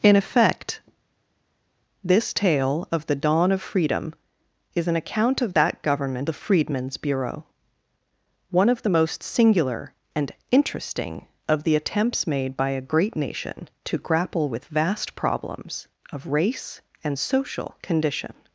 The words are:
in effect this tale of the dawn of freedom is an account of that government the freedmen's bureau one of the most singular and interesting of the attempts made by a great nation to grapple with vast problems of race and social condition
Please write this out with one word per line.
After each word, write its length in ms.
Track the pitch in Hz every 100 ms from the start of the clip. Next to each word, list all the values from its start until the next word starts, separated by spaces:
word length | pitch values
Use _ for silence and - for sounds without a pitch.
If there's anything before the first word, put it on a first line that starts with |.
in 120 | 208
effect 640 | 202 - 247 208 - - - _ _ _ _ _ _ _ _ _ _ _ _
this 300 | 170 185 -
tale 560 | - 202 147 135 151 -
of 140 | 165 -
the 100 | 139
dawn 380 | 151 160 180
of 80 | 190
freedom 520 | - 190 160 87 - - _ _ _ _ _ 180
is 100 | 165
an 100 | 165
account 440 | - 214 233 262
of 120 | 220
that 280 | 165 160 -
government 480 | 151 143 139 127 143
the 60 |
freedmen's 640 | 151 - 185 - 131 127 -
bureau 480 | 143 135 127 - - _ _ _ _ _ _ _ _ _ _
one 180 | 175 208
of 140 | 247
the 60 | 208
most 360 | 170 160 -
singular 680 | - - 226 190 131 107 - _ _
and 180 | 151 143 - _
interesting 760 | 269 - - - - 82 80 - _ -
of 180 | 151
the 120 | 151 151
attempts 500 | - 208 226 - -
made 300 | 139 131 135
by 140 | 135
a 100 | 135
great 340 | 131 156 208
nation 540 | 156 139 - - - - _
to 140 | - 143
grapple 500 | - 165 180 175 147
with 160 | 123 -
vast 480 | 151 165 208 -
problems 760 | - 135 - - - - - - _ -
of 180 | 143 151
race 520 | 147 190 262 - - _ _
and 140 | 151 139
social 580 | - 269 269 - - -
condition 500 | - 160 151 - - - _